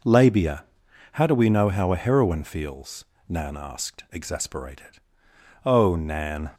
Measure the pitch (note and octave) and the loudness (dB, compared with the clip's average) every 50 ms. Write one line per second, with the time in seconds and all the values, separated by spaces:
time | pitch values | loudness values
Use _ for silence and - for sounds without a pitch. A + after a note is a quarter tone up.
0 | _ A#2+ A2+ A#2+ C3 B2+ G#2+ G#2 E2+ D#2 D2 - - _ _ _ _ _ _ - | _ 6 6 8 8 6 6 4 0 0 -4 -8 -14 _ _ _ _ _ _ -20
1 | - - - - D#3 E3 D3+ A#2+ A2+ A2 G#2+ G#2 G#2 G#2 F#2+ G2+ F#2+ F#2 F#2+ F2 | -20 -14 -2 -2 0 2 2 2 4 4 4 4 2 2 0 0 0 0 -2 -2
2 | - A#2+ C3 C#3 A#2+ F2+ E2 D#2 D2+ - - E2 D2+ D2 C2+ C2+ C2 - - - | 0 0 2 2 2 2 0 -4 -6 -8 -8 -8 -8 -8 -10 -14 -16 -18 -18 -18
3 | - _ _ _ _ - F2 E2 D2+ C#2+ C#2+ D2 C#2+ C#2+ B1+ - - - _ - | -20 _ _ _ _ -8 -6 -6 -6 -8 -10 -12 -12 -14 -10 -10 -12 -12 _ -18
4 | - _ - E2+ D2 - D#2 D2 - - - C2+ C2 C2 C2+ - - - _ _ | -20 _ -14 -12 -10 -8 -8 -8 -8 -10 -10 -12 -12 -12 -16 -20 -20 -20 _ _
5 | _ _ _ _ _ _ _ _ _ - - _ _ C3 B2+ A#2+ G#2+ F#2+ F2 E2 | _ _ _ _ _ _ _ _ _ -20 -20 _ _ 2 4 6 6 4 2 0
6 | D#2 D2+ D2+ D#2 D2+ D2+ D2+ D2+ D2+ C#2 - | -4 -4 -4 -4 -4 -6 -6 -8 -8 -10 -10